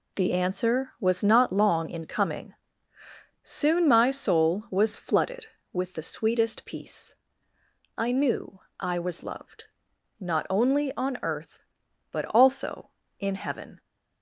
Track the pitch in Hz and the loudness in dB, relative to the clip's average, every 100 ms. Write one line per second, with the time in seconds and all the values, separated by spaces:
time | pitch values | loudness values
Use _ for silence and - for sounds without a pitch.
0 | _ - 190 180 180 196 226 247 269 _ | _ -2 0 2 0 0 0 0 -2 _
1 | 185 180 202 233 254 196 208 165 160 160 | 0 2 4 4 4 2 2 2 -2 -8
2 | 160 - 185 - - _ _ _ _ _ | -6 -2 -2 -2 -10 _ _ _ _ _
3 | - - _ _ - - 294 339 330 226 | -20 -20 _ _ -10 0 2 4 4 4
4 | 247 262 - 170 160 190 - 190 214 - | 4 0 0 2 2 0 -4 0 2 0
5 | - 208 - - - _ _ 180 185 - | 2 0 2 -6 -14 _ _ -6 -4 -6
6 | 156 - 226 233 226 - - 165 - - | -6 -2 0 0 -2 -4 -10 -10 -10 -12
7 | - _ _ _ _ _ _ _ _ - | -12 _ _ _ _ _ _ _ _ -6
8 | 240 254 285 175 - 190 _ - 185 175 | -2 2 2 0 -4 -16 _ -6 -4 -2
9 | 175 160 - - - - - _ _ _ | -2 -4 -6 -10 -12 -20 -20 _ _ _
10 | _ _ 180 160 - 190 254 285 294 - | _ _ -2 -2 0 0 2 2 0 -2
11 | 262 254 165 151 160 - _ _ _ _ | -4 -2 -4 -6 -8 -20 _ _ _ _
12 | _ 156 - 226 262 262 - - - _ | _ -6 0 6 6 4 -6 -8 -14 _
13 | _ _ 196 196 - - - - _ _ | _ _ -4 -4 -6 -8 -10 -16 _ _
14 | _ _ | _ _